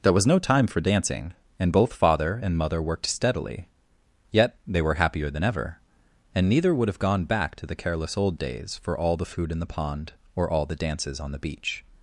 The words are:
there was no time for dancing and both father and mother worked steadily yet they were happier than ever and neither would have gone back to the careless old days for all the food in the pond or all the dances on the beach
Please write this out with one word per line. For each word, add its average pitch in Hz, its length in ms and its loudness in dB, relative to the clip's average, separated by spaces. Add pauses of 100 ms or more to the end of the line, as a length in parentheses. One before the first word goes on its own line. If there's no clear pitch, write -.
there 98 100 6
was 95 120 4
no 170 140 6
time 135 260 4
for 87 160 -2
dancing 87 520 0 (260)
and 90 120 2
both 95 220 4
father 82 480 2
and 87 160 0
mother 80 240 0
worked 80 240 -4
steadily - 640 -4 (640)
yet 113 240 4 (100)
they 87 160 0
were 78 120 2
happier 78 360 0
than 76 140 -4
ever 85 360 -4 (540)
and 92 140 2
neither 170 260 4
would 120 140 2
have 98 120 -4
gone 95 260 0
back 92 320 -2
to - 100 -12
the 80 80 -6
careless 82 420 -4
old 98 220 0
days 62 420 -8
for 87 160 -4
all 85 200 0
the 82 80 -4
food 82 260 -6
in 82 80 -4
the 85 60 -4
pond 76 480 -6 (240)
or 87 120 0
all 78 160 0
the 78 120 -6
dances 71 420 -4
on 71 140 -6
the 71 60 -8
beach - 440 -8 (200)